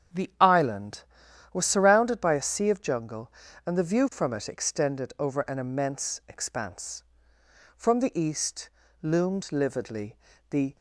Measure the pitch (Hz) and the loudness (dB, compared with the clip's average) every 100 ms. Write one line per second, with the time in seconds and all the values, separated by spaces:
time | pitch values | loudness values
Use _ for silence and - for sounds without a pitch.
0 | _ 170 190 _ 190 180 139 101 104 - | _ -8 -8 _ 6 8 4 -2 -10 -14
1 | - - - - - - - 208 196 214 | -20 -20 -20 -20 -10 -4 0 6 8 6
2 | 240 233 175 147 - - 208 202 - 123 | 4 0 2 2 0 -2 0 0 -2 -4
3 | 113 113 117 - - - - 175 170 220 | -4 -12 -12 -20 -20 -10 -2 -2 2 2
4 | 269 - 147 107 - - - - 143 135 | 2 0 -4 -4 -8 -6 -6 0 -2 -2
5 | 127 - 147 139 - 135 127 131 139 131 | -8 -4 -4 -2 -4 -4 -4 -2 -4 -4
6 | - - - - - 127 101 87 - - | -8 -8 -12 -12 -8 -6 -8 -10 -14 -14
7 | _ _ _ _ _ _ - _ 226 240 | _ _ _ _ _ _ -20 _ 2 2
8 | 262 - 156 151 - - - _ _ _ | 2 0 -2 -2 -6 -8 -18 _ _ _
9 | 156 165 180 190 - 147 135 131 107 110 | 0 0 0 -2 -4 0 0 -2 -6 -8
10 | 104 - _ _ _ 147 139 - | -8 -14 _ _ _ -2 -2 -4